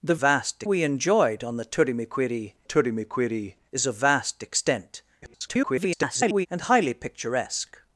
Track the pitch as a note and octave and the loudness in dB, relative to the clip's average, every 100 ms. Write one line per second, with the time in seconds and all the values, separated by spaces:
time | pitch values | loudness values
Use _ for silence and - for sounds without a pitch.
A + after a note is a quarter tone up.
0 | D#3+ E3 C#3 C#3+ - - G#3 F#3+ D3+ C#3 | 0 2 4 2 0 -8 -2 0 0 0
1 | C#3+ G#3+ C3 G#2+ A#2+ A#2 A2+ - C3+ A#2+ | 2 4 4 0 -6 -6 -4 0 0 0
2 | A2+ - B2+ A#2 G#2 _ - D#3 B2 A2 | -4 -2 -2 -2 -8 _ 0 2 2 -2
3 | G#2+ - A#2+ A2 G2 - _ C3 C3+ A2 | -4 -2 -2 -2 -6 -14 _ -4 -2 2
4 | C#3 C#3 - - - - - A#2+ - - | 2 2 -2 -10 -6 -2 0 -2 -4 -20
5 | _ _ - _ - A#3+ C#4 C3 F#3 F3 | _ _ -20 _ -4 -2 0 0 -2 -2
6 | C3 - A3+ G3+ F3+ F3 F3 B3 D3 - | -2 2 2 2 -2 -6 2 2 2 -4
7 | - - A#2 B2 G2 - - - _ | -10 -8 -2 -2 -2 -8 -10 -14 _